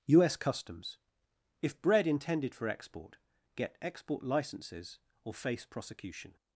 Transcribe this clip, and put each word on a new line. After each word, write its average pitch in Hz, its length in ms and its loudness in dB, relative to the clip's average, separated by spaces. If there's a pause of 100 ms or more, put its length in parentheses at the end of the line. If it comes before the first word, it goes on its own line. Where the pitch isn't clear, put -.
U. 160 160 10
S. 170 120 2
Customs: - 600 -6 (640)
If 147 200 -4
bread 202 260 6
intended 147 480 0
for 113 120 -4
export, - 500 -8 (380)
get - 260 -6
export - 420 -6
licenses 127 760 -4 (240)
or 110 100 -10
face 120 320 -6
prosecution. - 680 -12 (200)